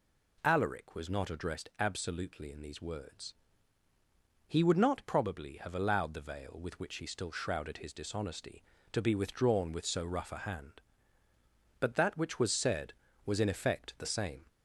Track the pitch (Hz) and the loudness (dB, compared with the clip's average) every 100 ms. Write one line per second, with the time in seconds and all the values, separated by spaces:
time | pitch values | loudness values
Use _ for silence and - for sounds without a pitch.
0 | _ _ _ _ - 160 87 60 - - | _ _ _ _ 4 6 4 -2 -10 -8
1 | 82 98 90 80 85 78 - - 104 92 | -2 0 0 -2 -2 -4 -8 0 0 0
2 | - 85 92 - 76 73 73 73 82 78 | -4 -2 -4 -6 -10 -8 -10 -8 -6 -6
3 | 65 - - _ _ _ _ _ _ _ | -8 -14 -14 _ _ _ _ _ _ _
4 | _ _ _ _ _ 156 170 175 254 277 | _ _ _ _ _ 4 6 8 6 4
5 | - 160 104 87 71 73 98 90 101 101 | 2 2 2 -4 -10 -10 -6 0 4 4
6 | 78 78 71 71 67 82 87 - 92 - | 2 -6 -8 -10 -10 -8 -8 -8 -10 -8
7 | 82 - 87 - - 85 76 71 - - | -10 -8 -6 -6 -2 -2 -2 -8 -10 -10
8 | 78 104 101 - - - _ _ _ 117 | -6 -4 -4 -6 -12 -18 _ _ _ 0
9 | 110 101 98 - 127 104 85 82 - 92 | 2 2 0 2 4 4 2 -4 -2 -2
10 | 85 87 - 85 104 85 71 - _ _ | -2 -2 -4 -8 -6 -6 -10 -20 _ _
11 | _ _ _ _ _ _ _ _ - 120 | _ _ _ _ _ _ _ _ 0 4
12 | 175 - 160 - 113 - 131 85 67 - | 2 2 -4 2 2 4 2 0 -4 -14
13 | _ _ - 104 104 90 131 98 - - | _ _ -2 2 2 2 0 0 -6 -10
14 | - - 95 69 - _ | -4 -2 -2 -6 -16 _